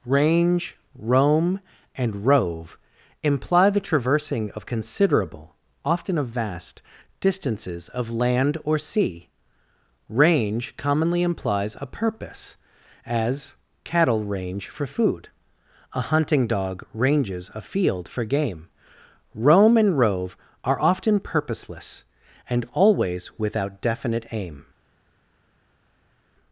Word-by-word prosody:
Range, 170 +6 +2 0.2
roam, 145 - +3 0.4
and 110 -5 -3
rove 85 - +1 0.4
imply 175 +6 +4
the 205 0 +1
traversing 150 - 0
of 105 - -9
considerable, 110 - -1 0.3
often 170 +3 0
of 145 -3 -1
vast, 110 -7 -5 0.4
distances 110 - -1
of 125 -2 -5
land 125 +5 +1
or 155 0 +1
sea; 150 - -1 0.8
range 120 -4 +2
commonly 160 +5 +1
implies 105 -12 -1
a 140 - -6
purpose; 220 - -5 0.5
as, 120 +4 -2 0.3
cattle 130 -11 +2
range 100 -1 -5
for 145 - -5
food; - - -1 0.6
a 130 - -4
hunting 150 -3 +2
dog 95 -4 -2
ranges 115 -8 0
a 110 - -7
field 100 - -1
for 120 - -4
game. 115 - -2 0.6
Roam 185 - +7
and 200 -9 +4
rove 95 -6 +1 0.3
are - - 0
often 205 +3 +3
purposeless, - - -3 0.4
and 120 -1 0
always 95 - +2
without 100 -2 -3
definite 115 0 -2
aim. 90 -11 -7
125 Hz, 105 wpm, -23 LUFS, 105-155 Hz, 0.8 s, Roam